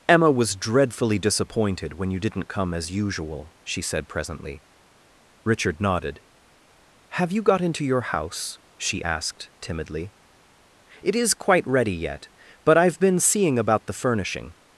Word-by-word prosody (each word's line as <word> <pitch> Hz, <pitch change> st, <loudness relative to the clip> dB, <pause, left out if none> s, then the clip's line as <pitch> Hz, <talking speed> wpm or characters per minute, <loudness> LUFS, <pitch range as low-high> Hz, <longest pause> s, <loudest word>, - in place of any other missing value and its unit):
'Emma 165 Hz, -2 st, +8 dB
was 120 Hz, -7 st, +1 dB
dreadfully 115 Hz, 0 st, +2 dB
disappointed 100 Hz, -5 st, -1 dB
when 95 Hz, +4 st, -5 dB
you 95 Hz, -, -4 dB
didn't 100 Hz, -4 st, -4 dB
come 95 Hz, -3 st, -4 dB
as 85 Hz, +1 st, -5 dB
usual,' 80 Hz, -7 st, -6 dB
she -, -, -4 dB
said -, -, -3 dB
presently. -, -, -9 dB, 0.8 s
Richard -, -, 0 dB
nodded. -, -, -2 dB, 0.9 s
'Have 180 Hz, 0 st, -1 dB
you 220 Hz, +3 st, 0 dB
got 190 Hz, -3 st, +4 dB
into 165 Hz, -4 st, -2 dB
your 130 Hz, -2 st, +1 dB
house?' 115 Hz, -, -5 dB, 0.2 s
she -, -, -2 dB
asked -, -, -4 dB
timidly. 80 Hz, +4 st, -8 dB, 0.9 s
'It 205 Hz, -, 0 dB
is 235 Hz, -4 st, +4 dB
quite 185 Hz, -7 st, +3 dB
ready 125 Hz, -6 st, +2 dB
yet; 85 Hz, -1 st, -8 dB, 0.4 s
but 155 Hz, +1 st, +8 dB
I've 170 Hz, -1 st, +5 dB
been 190 Hz, -1 st, +4 dB
seeing 185 Hz, -, +5 dB
about 110 Hz, -1 st, +2 dB
the 105 Hz, -, -6 dB
furnishing. 105 Hz, -, -3 dB
115 Hz, 145 wpm, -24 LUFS, -, 0.9 s, Emma